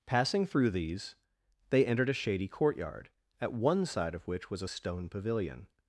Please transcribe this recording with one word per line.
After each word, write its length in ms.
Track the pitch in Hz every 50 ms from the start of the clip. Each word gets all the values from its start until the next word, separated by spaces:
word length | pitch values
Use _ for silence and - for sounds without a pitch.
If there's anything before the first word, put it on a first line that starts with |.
| _
Passing 400 | - 123 120 131 - - 196 196
through 240 | 180 - 147 127 113
these, 460 | 92 92 82 80 85 98 - - - _ _ _ _ _ _ _ _ _ _ _
they 160 | - 131 139
entered 240 | - 117 117 127 131
a 40 | 131
shady 340 | - - 117 98 92 98
courtyard, 600 | 95 - - 151 151 - - 82 78 - - - - _ _ _ _ _ _
at 140 | 127 - -
one 320 | 113 107 143 175 196 185
side 280 | - - 98 85 82 82
of 140 | 82 -
which 240 | - 90 90 - -
was 100 | 101 87
a 60 | 95
stone 420 | 92 - - - 92 87 90 90
pavilion. 600 | 87 - 101 95 113 117 113 95 76 64 62 98 _ _ _ _